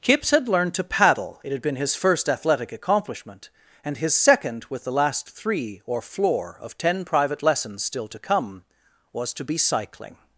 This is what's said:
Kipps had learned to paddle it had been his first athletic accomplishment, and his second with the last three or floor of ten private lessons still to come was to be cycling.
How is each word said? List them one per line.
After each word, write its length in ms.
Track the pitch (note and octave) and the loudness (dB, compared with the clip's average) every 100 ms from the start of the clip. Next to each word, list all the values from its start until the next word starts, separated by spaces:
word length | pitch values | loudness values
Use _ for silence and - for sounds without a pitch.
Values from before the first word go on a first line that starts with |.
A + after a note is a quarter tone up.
Kipps 300 | - B3+ - | 4 2 4
had 180 | D4+ B3 | 2 4
learned 240 | F3+ F3 | 2 2
to 100 | F3 | -2
paddle 560 | F3+ - F#3+ B2 F2+ - | -4 6 6 6 -2 -10
it 80 | C#3+ | -6
had 100 | C3+ | -4
been 140 | D3+ | -2
his 180 | B2+ C3+ | -2 -4
first 340 | - F#3 E3+ - | 2 2 2 0
athletic 440 | B2+ D#3+ C3+ A#2+ | 0 2 2 0
accomplishment, 800 | A2 - G3+ - A2+ - G2 - _ _ _ | -6 0 0 0 -10 -12 -18 -20 _ _ _
and 120 | D3 C3+ | -8 -4
his 180 | D#3 | 0
second 500 | - - C4+ C3 A#2 | 4 4 4 2 -8
with 180 | - C3 | -8 -8
the 80 | - | -2
last 380 | C3+ D3 C3 - | 2 2 0 -10
three 540 | - G#3+ G3 A2+ G2 | -6 -2 -2 -4 -8
or 160 | - A#2+ | -6 -6
floor 560 | - - G3 A#2+ F2 - | -4 0 0 0 -4 -12
of 160 | A#2 - | -14 -2
ten 260 | E3 F#3 | -2 -2
private 400 | F3+ D3+ C#3+ C#3 | 0 0 0 0
lessons 400 | D3+ C#3+ A2 G2+ | 0 0 -4 -8
still 240 | - C3 G#2+ | -6 -6 -8
to 120 | - | -12
come 440 | - G3 A2+ F#2+ _ _ _ _ _ | -2 0 0 -10 _ _ _ _ _
was 220 | A#2 A#2+ | -6 -6
to 100 | - | -6
be 140 | C3+ D#3+ | -4 -2
cycling. 580 | - B2 G#2 - G#2 - _ | 0 0 -4 -14 -16 -16 _